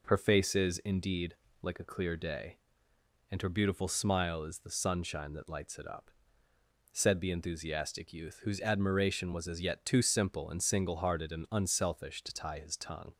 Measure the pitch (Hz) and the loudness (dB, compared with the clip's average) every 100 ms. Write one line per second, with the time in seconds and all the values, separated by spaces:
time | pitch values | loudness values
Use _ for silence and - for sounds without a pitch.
0 | - 101 - 101 90 98 92 82 101 95 | 4 4 8 6 6 2 2 0 0 0
1 | 95 90 87 - _ _ 90 - - - | 0 -2 -2 -8 _ _ -6 -6 -8 -2
2 | 87 82 82 71 52 - _ _ _ _ | -2 -2 -4 -6 -8 -16 _ _ _ _
3 | _ _ _ 95 95 90 101 92 92 - | _ _ _ -4 0 4 2 2 -2 0
4 | 104 92 87 82 78 - - - 98 90 | 2 2 2 -2 -6 -8 -8 -2 0 0
5 | 85 78 76 73 - 78 - - - - | -2 -6 -6 -10 -8 -10 -8 -12 -10 -12
6 | - _ _ _ _ _ _ _ _ - | -14 _ _ _ _ _ _ _ _ 2
7 | 107 92 92 87 90 82 80 76 76 - | 4 4 0 -2 -2 -4 -2 -2 -4 -8
8 | 85 80 80 - 104 98 107 104 98 95 | -12 -10 -10 -6 -4 -2 0 2 4 4
9 | 98 - 90 87 85 85 90 - - 127 | 2 0 -4 -4 -4 -4 -4 -4 2 4
10 | 120 - 98 - 69 82 - 101 90 82 | 4 4 2 0 -6 -2 2 2 2 0
11 | 90 85 80 80 80 107 92 - 90 85 | 2 0 -2 -6 -2 0 2 2 0 -2
12 | 73 - - - 82 82 78 - - - | -8 -10 -10 -8 -6 -8 -8 -10 -8 -10
13 | - | -10